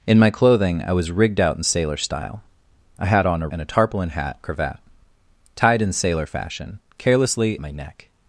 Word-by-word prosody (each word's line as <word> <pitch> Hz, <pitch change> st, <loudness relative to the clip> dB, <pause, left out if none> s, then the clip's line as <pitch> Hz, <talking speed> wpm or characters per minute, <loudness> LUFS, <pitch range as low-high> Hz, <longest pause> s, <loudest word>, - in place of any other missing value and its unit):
In 110 Hz, 0 st, +7 dB
my 110 Hz, 0 st, +8 dB
clothing 100 Hz, -8 st, +3 dB
I 90 Hz, -, -2 dB
was 90 Hz, -2 st, -1 dB
rigged 105 Hz, +2 st, +2 dB
out -, -, +2 dB
in -, -, -8 dB
sailor 75 Hz, -4 st, 0 dB
style. 105 Hz, -1 st, -6 dB, 0.5 s
I 100 Hz, -, -5 dB
had 100 Hz, -1 st, +3 dB
on 85 Hz, -2 st, 0 dB
a 80 Hz, -, -4 dB
and 85 Hz, -1 st, -8 dB
a -, -, -8 dB
tarpaulin 100 Hz, -1 st, 0 dB
hat -, -, -7 dB
cravat, -, -, -6 dB, 0.8 s
tied 115 Hz, 0 st, +4 dB
in 100 Hz, -4 st, -1 dB
sailor 85 Hz, -5 st, -1 dB
fashion, 95 Hz, +6 st, -10 dB, 0.2 s
carelessly 125 Hz, -4 st, +1 dB
my 75 Hz, -, -11 dB
neck. 70 Hz, -1 st, -15 dB
95 Hz, 190 wpm, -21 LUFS, 85-110 Hz, 0.8 s, my